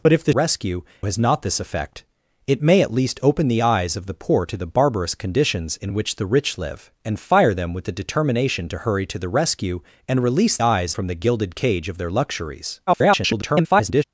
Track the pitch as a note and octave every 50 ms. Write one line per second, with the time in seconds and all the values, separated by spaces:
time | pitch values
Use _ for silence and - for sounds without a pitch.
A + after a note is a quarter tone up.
0 | _ D#3 D#3+ D#3 - - C3 A#2 D3+ D#3 - - - F#2+ F2+ F2+ - _ _ _
1 | - G2+ F2+ G#2 A#2 A#2 D3 D3+ - F#2+ - - G2 - - E2 D2 - _ -
2 | _ _ _ _ _ _ _ _ _ - C#3 A2+ D3 D#3 F#3 G3+ C#3+ - G#2+ B2+
3 | C3 A#2+ - - - C#3 D3 - D#3+ B2+ A#2 A2+ A#2 A#2 A2+ F#2+ F2+ F2 - G2+
4 | F2+ F#2+ F2+ _ - - E3 A2 F2 - - F2+ F2+ E2 - B2 C#3 D3 A#2 G2
5 | F2 E2 - _ - F#2+ F2+ C3 D3 - - F#2 E2 D#2+ - - - F#2+ G2 G#2
6 | G#2+ - - - G#2+ F2+ A2+ D3 - - - - E2+ C#2+ C2+ - - _ _ _
7 | _ A2+ G#2 - - - F3+ G3 F#3 A#2+ G2 F2+ F2 E2+ E2+ F#2 - - F2 G2+
8 | F#2+ - - D#3 D#3 C#3+ A#2 A#2 C3+ B2+ - - E2+ D#2 - E2 - A#2 G2+ F#2+
9 | F#2+ - - F2 F2+ F2+ F#2+ C3+ E3+ - - - - F#2 F2+ F2 _ _ _ _
10 | _ - C3 B2+ B2 B2 B2 E3 A3+ A#3 - - A2+ A#2+ A2+ F#2+ F2+ F2 - -
11 | G2 F2+ F2+ E2 F2 A#2 A#2+ G#2+ G#2+ F#2 - - - B2+ G2+ F2 E2 - F2 F2
12 | F2+ E2+ F#2 A#2 C#3+ - - - F2 D#2 C2+ - - - - _ _ - F3 -
13 | - G3+ G3 - G2 - A2+ G#2 - - D3 F3 D#3+ - F#3 G#3 C#3+ - - C#3+
14 | D3 _